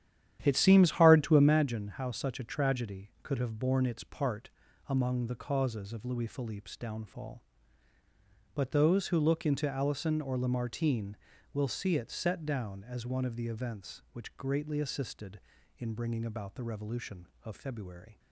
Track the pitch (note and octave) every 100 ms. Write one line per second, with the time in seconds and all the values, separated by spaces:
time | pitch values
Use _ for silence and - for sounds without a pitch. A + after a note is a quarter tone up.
0 | _ _ _ - C#3+ C3+ - F#3+ F3+ -
1 | E3 D#3+ - D3+ C#3+ D#3 C#3+ A2+ G2+ -
2 | B2+ A#2+ C3+ A#2+ A#2 - C#3 B2+ A2+ F#2+
3 | G2 _ - B2+ A#2+ A2 B2+ C3 B2+ A2+
4 | - - C#3 G#2+ - _ _ _ - C3+
5 | B2+ B2+ A#2 A#2+ - C#3 C3 G#2+ G2 A2+
6 | B2 A#2+ A#2 - A#2 G#2 - - A#2 A2
7 | G#2+ - A2+ A#2 _ _ _ _ _ _
8 | _ _ _ _ _ - C3 D3+ D#3 G3
9 | - E3 D3+ D#3+ D#3 C#3 C#3+ C3+ C#3+ C#3+
10 | D#3+ D#3 C3+ B2+ B2 B2 B2 - D#3+ A#2+
11 | G2+ G#2 _ - _ C#3+ C#3 - F#3+ D#3+
12 | A#2 - F3 F3+ D#3 C#3 A2 G2 G#2 B2
13 | A#2+ C3 B2+ A2+ A#2 A2+ B2 G#2+ - -
14 | _ A#2+ - - C3+ C#3+ D3+ D3 C#3+ -
15 | B2 - G2 F#2+ _ _ _ _ A#2 A2
16 | A#2 A2+ A2+ A2 G2 - A#2 G#2+ G#2+ A#2+
17 | - F#2 F2 _ A2+ G2+ C#3 A#2 F#2 F2
18 | G#2 A2 _